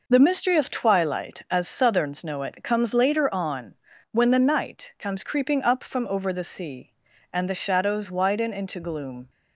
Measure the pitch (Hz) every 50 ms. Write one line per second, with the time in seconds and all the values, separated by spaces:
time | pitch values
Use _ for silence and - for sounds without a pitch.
0 | _ _ 247 254 269 349 370 - - 370 359 320 262 - - - - 226 202 180
1 | 165 151 131 98 98 - - - - _ 180 180 175 - - - 262 240 202 185
2 | 156 143 143 - - 160 147 139 139 - - - - - 240 233 240 208 247 240
3 | 247 285 302 302 294 - - 185 170 156 143 131 120 101 - _ _ _ - -
4 | _ _ - 220 240 240 254 254 254 269 302 277 127 113 - - - - _ _
5 | - 202 196 190 - - - 294 262 - 294 277 - - 254 254 - - - 254
6 | 240 - 196 196 190 190 180 180 175 - - - 180 151 131 127 - _ _ _
7 | _ _ _ _ _ _ - 180 180 180 190 - - - 185 185 190 202 208 214
8 | 208 180 180 180 185 196 208 208 233 226 214 190 196 185 - 180 - 175 160 151
9 | 143 131 127 123 127 - _ _ _ _ _